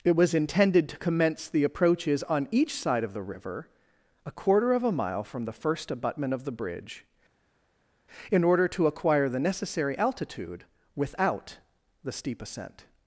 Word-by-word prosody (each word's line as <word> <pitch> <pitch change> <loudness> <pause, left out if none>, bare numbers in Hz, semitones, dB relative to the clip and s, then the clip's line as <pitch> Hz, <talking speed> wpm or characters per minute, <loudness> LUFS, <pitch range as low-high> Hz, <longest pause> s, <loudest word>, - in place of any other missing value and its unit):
It 175 -1 +5
was 175 0 +5
intended 170 +2 +4
to - - -11
commence 160 -2 0
the 155 -2 +1
approaches 170 -1 +2
on 150 -4 -1
each 285 +5 +2
side 125 - -1
of 110 -4 -5
the 105 - -7
river 95 0 -10 0.6
a - - -9
quarter 210 +6 +3
of 250 0 +1
a 240 - +2
mile 105 - -2
from 115 +2 -8
the 115 - -7
first 155 +6 -3
abutment 130 +2 -3
of 130 0 -6
the 140 - -4
bridge, 110 -8 -9 1.3
in 185 -4 +4
order 180 +1 +5
to 170 -3 +1
acquire 150 -2 +2
the 130 +1 -3
necessary 170 -5 -2
altitude 250 +5 -4 0.3
without - - -2 0.5
the - - -6
steep - - -7
ascent. - - -12
160 Hz, 165 wpm, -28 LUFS, 135-180 Hz, 1.3 s, It